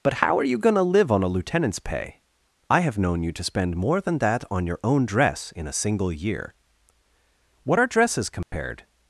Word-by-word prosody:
"But 140 -1 +2
how - - +3
are - - +1
you 130 -3 +1
going 225 - +4
to 190 0 +4
live 210 - +4
on 100 - +4
a 95 - +1
lieutenant's 90 -1 -1
pay? - - -8 0.5
I - - +6
have 145 -11 -2
known 90 -3 0
you 85 0 -3
to 90 - -9
spend 90 -1 -2
more 155 - +1
than 175 -6 -2
that 115 +1 +1
on 90 -3 -2
your 85 0 -5
own 135 -1 +2
dress 100 - +1
in 80 - -9
a 75 - -10
single 100 +2 -1
year." 75 - -6 1.1
"What - - +3
are 245 - +6
dresses 225 - +2
compared - - -9
105 Hz, 210 wpm, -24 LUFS, -, 1.1 s, I